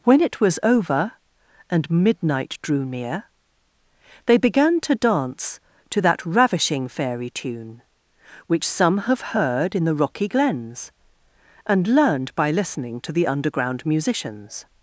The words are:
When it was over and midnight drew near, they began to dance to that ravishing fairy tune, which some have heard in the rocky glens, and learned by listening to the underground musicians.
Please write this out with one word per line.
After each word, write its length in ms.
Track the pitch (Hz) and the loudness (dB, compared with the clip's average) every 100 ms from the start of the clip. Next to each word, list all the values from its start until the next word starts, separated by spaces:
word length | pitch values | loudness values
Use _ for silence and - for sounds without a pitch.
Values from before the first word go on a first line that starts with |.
When 160 | - 277 | 6 6
it 220 | 330 - | 4 2
was 180 | 202 165 | 0 2
over 500 | 220 247 180 139 202 - _ _ _ _ _ | 2 2 2 -2 -2 -8 _ _ _ _ _
and 200 | 170 143 | -2 0
midnight 680 | 170 196 226 160 135 - - | 2 2 2 -2 -2 -6 -10
drew 240 | - 143 | -4 -2
near, 400 | 131 127 120 170 - _ _ _ _ _ _ _ _ - | -2 -6 -6 -8 -10 _ _ _ _ _ _ _ _ -8
they 120 | - 240 | 2 4
began 420 | 247 269 302 339 | 4 4 2 2
to 140 | - | 0
dance 640 | 262 240 175 127 131 - - _ _ _ | 0 2 0 -2 -4 -6 -6 _ _ _
to 100 | 208 | 0
that 240 | 175 - | 2 0
ravishing 640 | 170 196 247 175 - 139 127 | 0 2 2 2 -2 -2 -6
fairy 420 | - 135 120 123 | -4 -4 -4 -8
tune, 540 | - 135 117 113 117 _ _ _ _ - - - | -8 -8 -10 -12 -18 _ _ _ _ -20 -20 -4
which 200 | 170 - | -2 0
some 320 | - 175 202 | 2 2 2
have 220 | 226 262 | 0 -2
heard 540 | - 233 147 123 175 | -2 -2 0 0 -2
in 100 | 190 | 0
the 80 | 165 | 0
rocky 340 | 151 143 - | 0 -2 -2
glens, 680 | 202 165 233 131 117 120 - _ _ _ _ _ _ _ | -2 0 0 -2 -8 -14 -16 _ _ _ _ _ _ _
and 220 | - 196 180 | 0 0 4
learned 460 | 269 285 139 131 | 4 4 0 -4
by 140 | - 151 | -2 0
listening 520 | 165 185 - 123 120 | 0 -2 -6 -8 -8
to 100 | - | -4
the 160 | 160 165 | -2 0
underground 580 | 139 147 139 127 127 | 0 -2 -2 -2 -2
musicians. 800 | 156 156 196 233 127 104 104 - - _ | -2 0 0 -4 -6 -12 -16 -16 -18 _